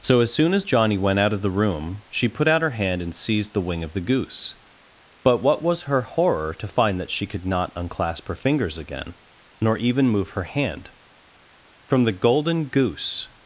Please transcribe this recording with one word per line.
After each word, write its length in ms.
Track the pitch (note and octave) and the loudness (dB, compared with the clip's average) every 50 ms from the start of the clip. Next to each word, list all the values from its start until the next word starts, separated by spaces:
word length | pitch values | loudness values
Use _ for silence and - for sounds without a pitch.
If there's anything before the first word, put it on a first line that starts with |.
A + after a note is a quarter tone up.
So 180 | - - C3 A#2+ | 4 4 4 4
as 140 | A#2 A2+ - | 4 2 2
soon 220 | - D#3 E3+ F#3+ | 2 2 2 2
as 80 | G3+ F#3+ | 0 0
Johnny 340 | - C3+ A#2 A2+ G#2+ G#2 | 2 2 4 4 4 2
went 220 | F#2+ F#2+ G2 G2 G2 | 2 2 2 4 4
out 120 | G2+ G#2 | 4 2
of 120 | G#2 G2 G2+ | 2 0 -2
the 80 | G2+ | 0
room 500 | F#2 G2 G#2+ G#2 F2 D2+ D#2 E2 G2 G#2 - - | 0 2 2 0 0 -2 -4 -6 -8 -10 -12 -8
she 180 | - - - | -4 -2 -2
put 200 | A2 - - D#3 | -2 0 0 2
out 160 | D#3 D#3 D#3+ D#3+ | 2 2 2 0
her 80 | D#3 | -2
hand 320 | B2 G#2+ G2+ F#2+ F2+ F2+ F2 | -2 -2 -2 -2 -2 -2 -4
and 100 | E2+ D#2+ | -6 -4
seized 400 | - - - A2 G#2+ G#2 - - | -4 -2 0 0 -2 -2 -2 -2
the 80 | G#2 | -2
wing 220 | F2 F2 F2 E2 E2 | -2 -2 -4 -4 -6
of 100 | D#2 D#2+ | -6 -6
the 80 | G2 | -6
goose, 540 | F2 G#2 C3 C3 F#2 - - - - - - - - - - - - - _ - - - _ - _ | -2 0 -2 -2 -2 -4 -6 -6 -6 -8 -10 -14 -20 -20 -20 -20 -20 -20 _ -20 -20 -20 _ 0 _
but 200 | B2+ B2 G2+ G#2+ | 2 2 4 4
what 180 | C#3 D3+ - | 2 2 2
was 220 | D#3 E3+ F3 E3 - | 0 -2 -2 -2 -2
her 180 | C#3 C#3+ C3 | 0 0 0
horror 540 | A#2 - - - F3 F3+ A#2+ D#2+ D#2 D#2 E2 | -2 -2 -2 0 2 2 2 0 -2 -4 -6
to 120 | - - | -6 -10
find 320 | G2+ - - A#2 G#2+ F#2+ F2+ | -2 0 2 2 2 2 -2
that 120 | F2 - | -4 -4
she 160 | - - G#2+ | -4 -6 -6
could 180 | G2 - F#2+ F2 | -6 -6 -6 -2
not 260 | F#2 F#2+ F2+ F2+ - - | 0 0 0 -2 -2 -4
unclasp 520 | F2 F2 F2 - - F2+ E2 E2 - - | -6 -6 -6 -4 -4 -4 -4 -4 -6 -8
her 80 | - F2 | -8 -10
fingers 440 | - - C3+ D3 D3 A2+ E2 C#2+ D#2+ | -4 -2 0 0 0 0 -2 -4 -8
again, 340 | D2+ C#2+ C#2+ C2 - - - - - - - - - - - - | -10 -10 -10 -10 -10 -12 -14 -18 -20 -20 -20 -20 -20 -20 -6 0
nor 160 | A2+ A2 A2 | 0 0 2
even 320 | E2 A2 A#2+ B2 C3+ C3+ B2 | 2 0 0 2 4 2 4
move 220 | G#2+ G2+ F#2 - | 4 2 0 -2
her 140 | - G2 F2 | -4 -6 -6
hand 440 | - - C#3 C#3+ G2 D2+ - - - - _ - - - - - - - - - - - - _ - - - - | -4 -4 -4 -4 -4 -4 -8 -12 -18 -20 _ -20 -20 -20 -20 -20 -20 -20 -20 -20 -20 -20 -20 _ -20 -20 -20 -2
from 200 | - C3+ B2+ B2 | 0 2 4 4
the 60 | A2+ | 2
golden 540 | G2 F2+ - A#2 B2 D3+ D3+ E3 E3 E3 D#3 | 2 2 2 4 4 4 2 0 -2 -2 -2
goose! 640 | C3 - C#3 C3 G2 D2+ - - - - - - - - - - | 0 2 2 2 2 -2 -4 -4 -4 -4 -4 -6 -8 -16 -20 -20